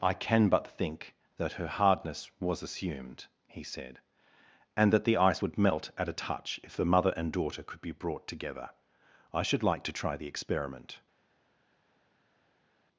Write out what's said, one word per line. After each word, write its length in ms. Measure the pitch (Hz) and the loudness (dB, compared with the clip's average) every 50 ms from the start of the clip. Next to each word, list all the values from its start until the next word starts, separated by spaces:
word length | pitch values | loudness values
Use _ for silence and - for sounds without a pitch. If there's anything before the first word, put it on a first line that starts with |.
"I 120 | - 92 95 | 2 0 0
can 360 | - - - 113 113 110 95 | 0 0 2 6 6 6 6
but 160 | 92 85 - | 6 4 2
think 480 | - - - 95 80 78 - - - _ _ _ _ _ | -4 -4 -2 -2 -2 -2 -8 -14 -20 _ _ _ _ _
that 160 | - 85 76 - | -4 -4 -4 -2
her 140 | - 87 | -4 -6
hardness 640 | 80 - - 101 98 95 - - 82 73 - - - _ _ | -6 0 4 6 6 4 4 0 -8 -8 -10 -14 -16 _ _
was 240 | 92 87 87 - - | -2 -2 -2 -2 -4
assumed," 640 | 80 - - 95 90 76 67 64 64 64 - - _ _ _ _ | -10 -10 -6 -6 -6 -6 -6 -10 -12 -14 -16 -20 _ _ _ _
he 140 | _ - - | _ -14 -14
said, 380 | 73 - - 71 65 64 64 - _ _ _ _ _ _ _ _ _ _ _ _ _ _ _ | -12 -10 -10 -12 -12 -12 -16 -20 _ _ _ _ _ _ _ _ _ _ _ _ _ _ _
"and 160 | 107 107 104 | 4 6 6
that 120 | 101 104 - | 6 6 4
the 120 | 117 113 | 2 4
ice 280 | 87 92 95 87 - | 6 4 4 4 2
would 180 | 101 82 - - | -2 -4 2 4
melt 320 | 101 98 78 76 - - _ - | 4 4 4 2 -4 -8 _ -4
at 100 | 87 85 | -4 -4
a 40 | |
touch 480 | 80 - - - 71 - - - - - | -4 -6 -6 -6 -6 -6 -6 -10 -10 -10
if 140 | - - - | -12 -10 -4
the 80 | - 92 | -2 2
mother 280 | 85 92 92 90 95 - | 4 4 4 4 4 0
and 160 | - 82 80 | 0 -4 -2
daughter 320 | 76 92 80 73 69 - 76 | -2 -2 -2 -2 -4 -8 -12
could 160 | - - - | -14 -14 -12
be 100 | - 85 | -10 -12
brought 380 | 76 _ - 85 76 69 _ - | -10 _ -6 -6 -6 -6 _ -12
together. 420 | 90 78 78 73 67 65 62 - _ _ _ _ _ _ _ _ _ _ _ _ | -12 -8 -8 -8 -8 -10 -12 -14 _ _ _ _ _ _ _ _ _ _ _ _
I 100 | - 82 | -2 -2
should 220 | 101 - - 127 113 | 0 0 0 2 2
like 180 | 98 85 - | 2 2 2
to 100 | - - | -2 -8
try 240 | 78 - - 82 73 | -8 -4 -4 -4 -4
the 120 | 73 76 73 | -4 -8 -10
experiment." 720 | - - - - 90 78 71 69 65 64 62 - - - _ _ _ _ _ _ _ _ _ _ _ _ _ _ _ _ _ _ _ _ _ _ _ _ _ _ _ _ _ _ _ _ _ _ _ _ _ _ _ | -10 -10 -4 -2 -2 -2 -2 -4 -8 -12 -16 -18 -20 -20 _ _ _ _ _ _ _ _ _ _ _ _ _ _ _ _ _ _ _ _ _ _ _ _ _ _ _ _ _ _ _ _ _ _ _ _ _ _ _